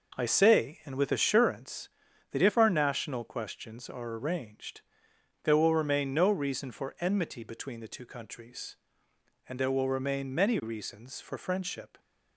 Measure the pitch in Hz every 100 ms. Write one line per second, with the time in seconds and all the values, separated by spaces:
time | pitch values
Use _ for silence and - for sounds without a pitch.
0 | _ - 120 - 208 196 120 160 - 131
1 | 139 127 - 214 214 107 127 - - _
2 | _ _ _ 135 185 233 220 160 147 139
3 | - 127 113 123 107 - 117 113 - 127
4 | 120 113 135 175 107 107 - - _ _
5 | _ _ _ _ - 151 160 160 151 143
6 | 139 139 190 185 143 127 131 - 135 -
7 | 185 202 170 123 110 113 - 117 113 -
8 | 120 123 110 - 117 117 - - _ _
9 | _ _ _ _ - 131 135 135 131 131
10 | 135 139 135 135 208 208 113 110 - 104
11 | 127 - - 123 - 185 180 - 104 -
12 | _ _ _